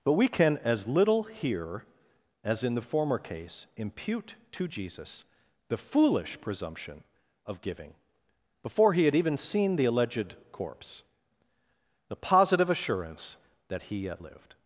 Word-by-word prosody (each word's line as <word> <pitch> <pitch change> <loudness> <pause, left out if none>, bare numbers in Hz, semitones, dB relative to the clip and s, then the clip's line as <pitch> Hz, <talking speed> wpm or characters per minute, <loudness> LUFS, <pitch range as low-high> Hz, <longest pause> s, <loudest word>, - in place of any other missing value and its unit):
But 140 - +4
we 240 +10 +5
can 160 - +4
as 115 -5 -1
little 205 - +4
here 135 - -5 0.6
as 110 +2 -1
in 120 -1 0
the 120 - -1
former 150 +4 0
case 85 0 -11
impute 205 - -6 0.2
to 185 - -4
Jesus 100 - -9 0.4
the - - -2
foolish 300 +1 +2
presumption - - -9 0.4
of - - -10
giving, - - -9 0.7
before 215 -2 +5
he 175 -1 +5
had 145 -1 +5
even 160 -2 +3
seen 195 +5 +1
the 135 - +3
alleged 120 -4 0 0.2
corpse, - - -10 1.0
the - - -9
positive 185 -1 +5
assurance 80 - -2 0.3
that - - -7
he 105 - -7
yet 95 -3 -8
lived. - - -19
145 Hz, 140 wpm, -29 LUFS, -, 1.0 s, we